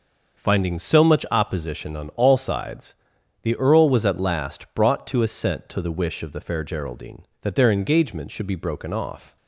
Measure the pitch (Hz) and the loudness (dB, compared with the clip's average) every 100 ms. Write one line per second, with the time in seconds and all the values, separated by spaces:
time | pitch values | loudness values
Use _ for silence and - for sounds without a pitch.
0 | _ _ _ _ - 101 92 85 - 156 | _ _ _ _ 0 2 0 -2 4 4
1 | 160 156 - 113 104 92 80 73 78 76 | 6 2 2 -2 0 -2 -4 -8 -8 -8
2 | 76 - 127 131 - 65 53 57 - - | -8 0 4 4 2 -4 -6 -12 -16 -18
3 | _ _ _ _ 117 117 135 156 156 127 | _ _ _ _ -4 0 4 6 6 4
4 | 104 87 92 82 71 - - - 110 139 | 2 0 -2 -2 -4 -10 -10 2 2 2
5 | - 123 113 - 104 73 - - 85 82 | -2 0 0 0 -2 -2 -6 -4 -4 -2
6 | 85 - 78 78 - 82 73 78 67 60 | -2 -4 -8 -10 -4 -4 -4 -6 -6 -10
7 | 58 53 - _ 104 101 120 101 98 165 | -14 -16 -20 _ -4 2 4 4 2 0
8 | 156 78 73 - 98 90 85 76 80 107 | 0 -4 -10 -8 -6 -4 -4 -6 -6 -6
9 | 65 50 - _ | -6 -10 -18 _